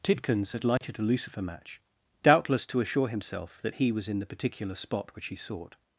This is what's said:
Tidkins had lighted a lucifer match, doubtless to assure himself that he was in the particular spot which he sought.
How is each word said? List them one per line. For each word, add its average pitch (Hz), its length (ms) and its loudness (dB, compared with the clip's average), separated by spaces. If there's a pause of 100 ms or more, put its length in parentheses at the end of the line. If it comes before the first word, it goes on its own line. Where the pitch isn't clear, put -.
Tidkins 113 500 0
had 117 120 -6
lighted 120 340 0
a 110 40 -4
lucifer 110 400 0
match, - 400 -10 (400)
doubtless 143 460 6
to 127 120 0
assure 123 300 0
himself 92 520 -8
that 120 140 -4
he 123 200 2
was 107 160 -2
in 101 100 -2
the 98 80 -4
particular 101 480 -6
spot - 400 -4
which - 120 -12
he 98 100 -8
sought. 85 400 -10 (220)